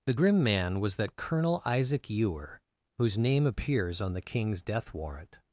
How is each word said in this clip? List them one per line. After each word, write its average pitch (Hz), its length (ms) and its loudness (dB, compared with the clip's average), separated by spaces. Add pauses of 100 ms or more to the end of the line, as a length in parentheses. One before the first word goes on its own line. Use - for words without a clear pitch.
The 131 80 2
grim 180 320 4
man 95 340 2
was 101 160 0
that 104 220 -4
colonel 165 480 0
Isaac 131 440 0
Ewer, 101 520 -2 (380)
whose 110 200 2
name 135 280 4
appears 101 540 -2
on 92 120 -2
the 92 80 -4
king's 107 420 -2
death - 320 -6
warrant. 78 460 -10 (120)